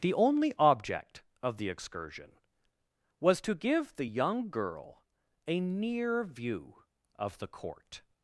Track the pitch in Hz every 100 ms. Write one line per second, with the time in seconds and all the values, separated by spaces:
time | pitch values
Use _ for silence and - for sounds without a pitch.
0 | 180 175 240 294 302 - 151 123 - 85
1 | - - _ _ 127 107 101 87 - 90
2 | 80 - 73 _ _ _ _ _ _ _
3 | _ _ 170 185 - 175 240 320 277 -
4 | 123 110 143 233 226 120 95 78 62 -
5 | _ _ _ _ - 175 185 190 226 240
6 | 240 233 208 120 120 101 67 - _ _
7 | _ - 104 - 101 - 87 76 _ -
8 | _ _